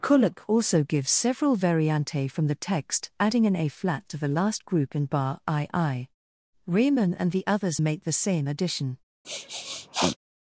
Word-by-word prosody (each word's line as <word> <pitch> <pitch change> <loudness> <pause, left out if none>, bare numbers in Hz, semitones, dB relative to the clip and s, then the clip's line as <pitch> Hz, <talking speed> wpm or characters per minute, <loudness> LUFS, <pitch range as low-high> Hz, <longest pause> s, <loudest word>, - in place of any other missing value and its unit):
Kullak 265 - +4
also 210 -7 +4
gives 140 -2 0
several 260 +3 +4
variante 155 -6 0
from 155 +3 -1
the 150 - -1
text, 160 -2 -2
adding 220 +3 +3
an 200 -3 +3
A 160 -3 -1
flat 180 +7 -4
to 160 - -8
the 145 - -3
last 185 +10 0
group 160 -7 -1
in 145 -1 0
bar 135 -1 -2
I 150 -2 -1
I. 135 -7 -1 0.6
Riemann 215 +1 +3
and 180 -1 -1
the 190 +1 -2
others 195 -6 0
make 155 0 -1
the 160 - -2
same 165 -4 +1
addition. 145 -4 -3
165 Hz, 160 wpm, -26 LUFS, 145-200 Hz, 0.6 s, Kullak